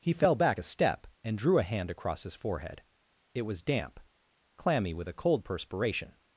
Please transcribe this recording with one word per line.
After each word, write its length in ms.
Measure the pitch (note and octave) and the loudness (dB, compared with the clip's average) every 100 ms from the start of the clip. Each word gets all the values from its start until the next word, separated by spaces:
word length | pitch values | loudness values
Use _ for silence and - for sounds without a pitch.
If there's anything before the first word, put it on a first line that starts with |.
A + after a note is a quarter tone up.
He 120 | E3+ | 0
fell 200 | E3 F#3+ | 4 4
back 260 | C3 E3 - | 6 2 2
a 60 | |
step 440 | - - D3+ - - _ | -4 2 2 0 -10 _
and 120 | A#2 A2 | -6 0
drew 220 | C3+ F3 | 4 4
a 40 | |
hand 280 | F2 G#2+ F2 | 2 -2 -4
across 320 | F2 F#2+ D2+ | -4 -4 -4
his 120 | F#2+ | -8
forehead. 480 | - A2+ E2 D2 C#2+ _ _ _ _ _ | -8 -4 -4 -6 -14 _ _ _ _ _
It 60 | B2 | -6
was 180 | A2 F#2+ | -4 -4
damp, 380 | - C3+ C2+ - - _ _ _ _ | -2 -2 -4 -14 -20 _ _ _ _
clammy 380 | - F#3+ C#3+ F#2 | -4 0 2 0
with 160 | E2 E2+ | -4 -6
a 100 | - | -2
cold 260 | F3 C#3+ | 2 2
perspiration. 760 | - F2 - F#2 A2+ - - _ _ | 0 -6 -4 -2 0 -2 -6 _ _